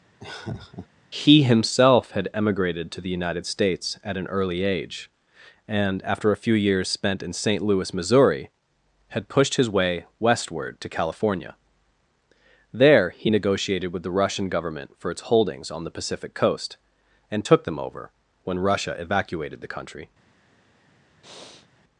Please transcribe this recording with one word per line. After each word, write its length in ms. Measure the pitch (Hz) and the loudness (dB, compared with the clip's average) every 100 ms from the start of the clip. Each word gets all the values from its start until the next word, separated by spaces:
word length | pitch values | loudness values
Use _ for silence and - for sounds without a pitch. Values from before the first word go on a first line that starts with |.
| _ _ - - 110 - - - - _ _ | _ _ -18 -14 -12 -12 -14 -18 -20 _ _
He 280 | - - 151 | 2 8 8
himself 680 | 127 113 107 - 127 120 - | 8 4 4 4 6 6 2
had 160 | 104 92 | -6 -4
emigrated 580 | 107 107 98 90 85 82 | 0 0 0 -2 -2 -8
to 100 | - | -8
the 100 | 90 | -6
United 340 | 90 87 85 | -4 -4 -4
States 540 | 87 - 101 85 - - | -8 -2 -2 0 -6 -10
at 140 | 104 95 | -8 -6
an 80 | 90 | -4
early 360 | 98 95 87 | -2 -2 -2
age, 480 | 98 90 58 - - _ _ _ - _ - | -2 -2 -6 -14 -18 _ _ _ -20 _ -4
and 340 | 107 98 95 | 0 0 -2
after 300 | - 101 107 | -4 0 2
a 120 | 98 | 2
few 120 | - | 2
years 340 | 110 101 95 92 | 2 2 0 -2
spent 320 | - 101 92 | -4 -2 -2
in 120 | 87 | -6
Saint 300 | - 113 101 | -4 -2 -2
Louis, 300 | 104 98 87 | 0 0 -2
Missouri, 560 | 90 85 127 117 69 78 _ _ _ _ _ _ | -6 2 6 6 2 -8 _ _ _ _ _ _
had 200 | 113 98 | -10 -2
pushed 260 | - 139 | 0 2
his 140 | - 117 | 2 0
way 360 | 98 90 87 - _ | 2 0 -2 -10 _
westward 640 | 113 120 - 80 65 - | 0 0 -2 -8 -8 -10
to 80 | - | -10
California. 640 | - 82 - 107 92 62 - _ _ _ _ _ _ _ _ _ _ _ | -4 -4 -2 -2 -2 -6 -18 _ _ _ _ _ _ _ _ _ _ _
There 380 | 107 139 131 87 | 4 8 8 4
he 180 | - 113 | -2 0
negotiated 640 | 107 98 98 - 92 90 | 2 2 0 -2 -4 -4
with 120 | 87 | -6
the 160 | 92 92 | -2 0
Russian 280 | 98 - 95 | 0 -2 -4
Government 440 | 85 82 76 65 _ | -2 -4 -8 -14 _
for 120 | 90 | -8
its 180 | 82 - | -8 2
holdings 420 | 113 95 67 80 | 2 2 -4 -10
on 140 | 80 | -10
the 60 | 82 | -10
Pacific 440 | - - 90 76 | -10 -10 -10 -10
coast, 440 | - 110 80 - - _ _ _ _ _ | -2 0 0 -8 -14 _ _ _ _ _
and 140 | 107 | -8
took 220 | - 160 | 2 2
them 160 | - 73 | 2 -8
over 320 | 65 65 57 _ _ _ | -10 -12 -18 _ _ _
when 160 | - 90 | -8 -4
Russia 340 | 95 98 - 76 | -2 -2 -4 -10
evacuated 640 | 85 98 92 85 71 64 | -4 -4 -4 -10 -10 -12
the 140 | - | -14
country. 340 | 71 67 73 80 _ _ _ _ _ _ _ _ _ _ _ - - - - _ _ _ | -14 -14 -18 -20 _ _ _ _ _ _ _ _ _ _ _ -20 -20 -20 -20 _ _ _